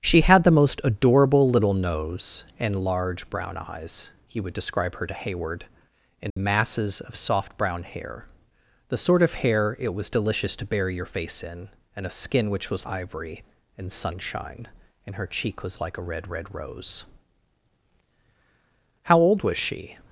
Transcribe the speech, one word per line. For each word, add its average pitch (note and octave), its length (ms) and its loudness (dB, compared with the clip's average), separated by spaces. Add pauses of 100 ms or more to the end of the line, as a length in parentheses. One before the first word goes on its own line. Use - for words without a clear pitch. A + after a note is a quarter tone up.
She E3+ 180 6
had F3+ 220 8
the F3 80 8
most D3 320 6
adorable C3+ 640 6
little G#2+ 280 4
nose E2+ 680 -2 (160)
and G#2 160 -2
large F#2 540 -2
brown F2+ 260 -6
eyes, E2 540 -8 (180)
he - 120 -6
would F#2 160 -6
describe - 400 -2
her F#2 100 -4
to F2+ 80 -8
Hayward, F2 520 -6 (580)
and G2 200 -4
masses G#2 580 0
of - 140 -14
soft - 400 0
brown F2 280 -4
hair, - 420 -12 (640)
the B2 80 -2
sort F3 240 4
of E3 140 2
hair G#2+ 440 0
it A2 140 -4
was G2+ 160 -4
delicious G#2+ 460 0
to - 100 -8
bury F#2+ 300 -2
your F2 100 -6
face - 380 -2
in, F2 260 -12 (260)
and G2 120 -8
a - 80 -2
skin A2+ 340 2
which G2 220 -4
was G2 160 -4
ivory E2 560 -10 (340)
and F#2 140 -6
sunshine, - 760 -6 (380)
and G2+ 80 -12
her F#2+ 140 -6
cheek - 340 -6
was - 180 -8
like E2 160 -6
a F2+ 80 -10
red, E2+ 240 -8
red E2+ 240 -8
rose. - 520 -4 (2000)
How E3+ 160 6
old F#3 240 4
was F2 140 0
she? - 400 -8 (140)